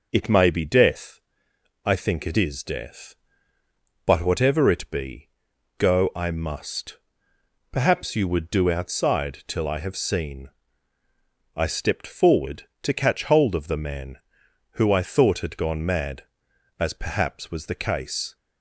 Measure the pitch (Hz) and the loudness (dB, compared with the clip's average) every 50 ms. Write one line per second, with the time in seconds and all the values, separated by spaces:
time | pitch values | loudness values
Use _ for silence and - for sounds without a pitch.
0 | _ _ - 107 - - 107 95 92 90 80 87 80 73 - 127 117 85 - - | _ _ -2 -2 2 4 4 6 6 6 4 0 -4 2 4 6 6 6 4 -2
1 | - - - _ _ _ _ _ _ _ _ _ _ _ _ _ _ 104 98 - | -14 -20 -20 _ _ _ _ _ _ _ _ _ _ _ _ _ _ -2 -2 0
2 | - 110 87 78 - 85 82 107 95 73 69 69 - - 76 62 58 - - - | 0 -4 -4 -2 -4 -2 0 0 0 0 -4 -10 -8 -8 -8 -8 -8 -12 -16 -20
3 | - - - _ _ _ _ _ _ _ _ _ _ _ _ _ _ _ _ _ | -20 -20 -20 _ _ _ _ _ _ _ _ _ _ _ _ _ _ _ _ _
4 | _ - 92 82 85 90 90 - 127 135 143 160 143 107 87 - - _ - 71 | _ 2 2 2 4 0 2 2 2 2 4 4 4 4 4 2 -2 _ -6 -6
5 | 67 67 60 55 _ _ _ _ _ _ _ _ _ _ _ _ 104 95 90 92 | -6 -8 -12 -14 _ _ _ _ _ _ _ _ _ _ _ _ 2 2 4 4
6 | 95 - - 87 87 87 82 82 80 78 76 71 - - - - - - - _ | 2 0 -2 -4 -4 -4 -4 -4 -4 -6 -6 -8 -10 -10 -12 -12 -12 -12 -20 _
7 | _ _ _ _ _ _ _ _ _ _ _ _ _ _ - - 127 175 180 - | _ _ _ _ _ _ _ _ _ _ _ _ _ _ -4 0 2 2 0 0
8 | - - - 110 98 87 87 87 80 - - 98 90 87 85 85 87 - - - | -2 -6 -2 -2 0 0 0 -2 -2 0 0 2 2 2 0 0 -4 -6 -6 -2
9 | - 151 120 80 71 73 67 - - - - 87 80 76 76 76 76 95 95 - | 0 0 0 0 -2 -4 -8 -12 -14 -8 -6 -4 -4 -4 -4 -4 -6 -8 -8 -6
10 | - - 104 90 80 71 69 67 67 69 _ _ _ _ _ _ _ _ _ _ | -6 -4 -2 -4 -4 -6 -10 -12 -16 -18 _ _ _ _ _ _ _ _ _ _
11 | _ _ _ _ _ _ _ _ _ _ _ 76 80 80 - - - - - _ | _ _ _ _ _ _ _ _ _ _ _ -2 -2 -2 -2 -2 -2 -2 -2 _
12 | - - - - - 180 147 87 67 69 71 - - _ _ _ - 151 135 - | -8 -20 -2 4 6 6 6 4 2 -4 -10 -12 -16 _ _ _ -4 -4 -4 0
13 | 139 131 - - - - 151 156 147 110 90 80 71 82 82 76 76 73 71 69 | 0 0 0 0 0 4 4 4 4 2 0 -4 -2 -2 -4 -4 -4 -6 -6 -8
14 | 67 67 65 - _ _ _ _ _ _ _ _ _ _ _ - 113 104 101 92 | -10 -12 -14 -16 _ _ _ _ _ _ _ _ _ _ _ 0 2 4 4 2
15 | 90 - - - 135 107 87 - - 80 - - 85 80 80 78 80 87 90 82 | 0 0 4 4 4 4 4 0 -4 -8 -4 -4 -4 -2 -2 -2 -2 -2 -2 -2
16 | 73 71 67 - _ _ _ _ _ _ _ _ _ _ _ _ 85 80 - _ | -2 -4 -8 -12 _ _ _ _ _ _ _ _ _ _ _ _ -4 -4 -2 _
17 | - 78 - 107 87 69 _ - - - 82 80 - - 95 _ - - 92 71 | -8 -6 -2 -2 -2 -2 _ -12 -12 -10 -10 -10 -6 -8 -8 _ -4 -4 -4 -4
18 | 67 - - - - - _ _ _ _ _ _ | -4 -8 -8 -8 -8 -10 _ _ _ _ _ _